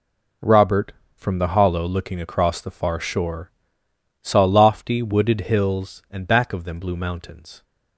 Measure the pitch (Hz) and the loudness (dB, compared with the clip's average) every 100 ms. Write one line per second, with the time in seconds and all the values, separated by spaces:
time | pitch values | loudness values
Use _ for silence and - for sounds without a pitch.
0 | _ _ _ _ 104 107 98 98 - _ | _ _ _ _ 4 4 4 0 -4 _
1 | _ _ - 92 87 92 101 85 87 95 | _ _ -6 -2 0 2 2 2 -4 -6
2 | - 90 82 - 87 - - - 87 82 | -6 -10 -6 0 0 -2 -14 -6 -4 -4
3 | - 101 85 80 82 _ _ _ _ _ | -6 -4 -6 -8 -14 _ _ _ _ _
4 | _ _ - 107 95 104 107 - - 120 | _ _ 0 2 4 6 6 4 -6 -6
5 | 117 104 104 104 92 107 98 95 95 - | 0 0 2 -2 0 0 0 -4 -8 -18
6 | _ 95 92 117 123 92 85 85 90 87 | _ -12 0 0 0 -8 -8 -8 -6 -6
7 | 90 85 - 80 - - _ _ _ | -6 -8 -12 -20 -20 -20 _ _ _